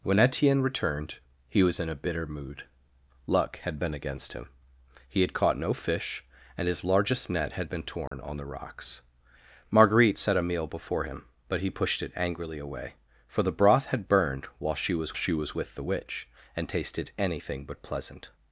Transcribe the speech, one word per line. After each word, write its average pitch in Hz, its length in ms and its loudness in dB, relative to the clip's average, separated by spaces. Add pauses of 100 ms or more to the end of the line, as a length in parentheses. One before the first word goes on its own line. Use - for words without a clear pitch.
When 98 140 2
Etienne 139 460 4
returned 78 520 -2 (320)
he 101 140 2
was 90 180 4
in 85 80 0
a 80 80 -4
bitter 82 300 -4
mood. 71 380 -10 (640)
Luck 90 340 2
had 82 160 -4
been 78 160 -2
against 71 400 -6
him; 60 140 -10 (600)
he - 140 0
had 90 140 0
caught 73 240 2
no 90 160 -2
fish, - 500 -6 (320)
and 87 100 -2
his 87 160 -2
largest 98 460 2
net 80 220 -2
had 87 180 -6
been 82 140 -6
torn 67 380 -8
on 73 160 -8
the 71 100 -8
rocks. - 560 -10 (680)
Marguerite 107 480 6
set 98 220 2
a 87 60 2
meal 85 240 0
before 87 360 -4
him, 71 220 -8 (240)
but 90 100 -2
he 92 100 0
pushed - 320 0
it 87 140 -6
angrily 82 440 -4
away; 69 360 -8 (320)
for - 160 0
the 90 80 2
broth 104 360 6
had 107 200 -2
burned 76 380 2 (120)
while 78 180 -2
she - 200 -2
was 78 220 -4
she - 200 -2
was 76 240 -2
with - 180 -6
the 69 80 -8
Witch, - 460 -6 (260)
and 85 140 -4
tasted 80 500 -2
anything 82 460 -4
but 71 180 -12
pleasant. - 480 -8 (220)